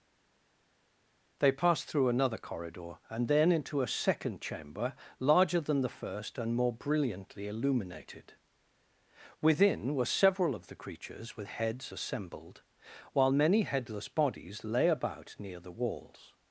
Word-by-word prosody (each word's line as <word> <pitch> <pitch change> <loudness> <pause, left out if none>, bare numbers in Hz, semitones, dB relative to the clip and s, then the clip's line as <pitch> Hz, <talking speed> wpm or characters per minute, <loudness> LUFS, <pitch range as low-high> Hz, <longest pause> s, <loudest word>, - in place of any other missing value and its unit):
They 140 -2 +6
passed 170 +4 +2
through 135 -4 +2
another 125 -1 +2
corridor 85 +1 -9
and 120 +1 -2
then 155 +4 +6
into 145 -3 0
a 120 - -2
second - - -1
chamber, 100 - -5 0.2
larger 170 +6 +5
than 145 -3 +1
the 125 - -1
first 105 +5 -8
and 115 0 -1
more 125 0 +2
brilliantly 115 -7 -2
illuminated. 110 -3 -3 1.1
Within 155 - +4
were 125 -3 +1
several 185 -6 +4
of - - -11
the - - -12
creatures 115 +1 -10
with 105 -2 -8
heads 115 +4 -4
assembled, 95 -4 -7 0.5
while 135 -1 +4
many 155 +10 +5
headless 120 - -3
bodies 110 - -2
lay 110 +3 +2
about - - -2
near 95 -3 -9
the 90 0 -13
walls. 120 +3 -6
125 Hz, 135 wpm, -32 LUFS, 105-150 Hz, 1.1 s, They